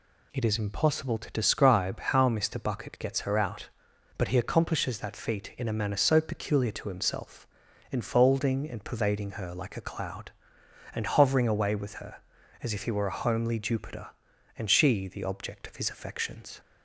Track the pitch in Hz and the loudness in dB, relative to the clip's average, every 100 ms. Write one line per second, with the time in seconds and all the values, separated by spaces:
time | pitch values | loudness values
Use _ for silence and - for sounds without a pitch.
0 | _ _ _ 131 113 104 104 - 156 - | _ _ _ -2 0 0 -2 2 2 2
1 | 131 113 - - - - 135 110 92 - | -2 -4 -2 -2 0 6 6 6 2 -4
2 | - 131 131 113 - - 107 101 - - | 0 4 4 2 -2 -4 -4 -4 -8 -8
3 | 95 - - 104 98 - - _ _ _ | -6 -4 0 2 0 -4 -16 _ _ _
4 | _ - 107 120 - 170 165 160 - 113 | _ -2 2 2 4 2 2 0 -2 -4
5 | 101 - - 104 - - 117 107 104 98 | -8 -6 -4 -4 -6 -6 -2 0 -2 0
6 | - 156 160 - - 143 120 - - 92 | 4 4 4 -8 2 2 2 -2 -8 -4
7 | - - - - - _ _ - - 131 | -4 -4 -8 -18 -20 _ _ -20 -4 -4
8 | - 120 127 135 135 131 151 107 - 113 | 2 6 6 6 2 0 -2 -8 -6 0
9 | 104 104 101 104 90 90 90 - - - | 0 0 -4 -6 -6 -6 -8 -8 -8 -6
10 | 92 85 104 _ _ _ - - - - | -8 -8 -14 _ _ _ -20 -20 -10 -6
11 | 107 - 135 135 120 104 101 104 107 - | 0 4 6 4 2 0 0 -2 -4 -10
12 | - - _ _ - - 117 104 - 104 | -14 -14 _ _ -20 -10 -6 -4 -2 0
13 | 101 - - 113 117 113 - 113 - - | -2 0 0 0 0 -2 -2 -2 -4 -12
14 | - _ _ _ _ - 107 - 147 104 | -14 _ _ _ _ -8 0 4 4 2
15 | 95 101 95 95 - 101 - - 110 - | -2 -4 -4 -4 -8 -12 -14 -6 -6 -6
16 | - - - 113 - - _ _ | -10 -6 -8 -8 -14 -18 _ _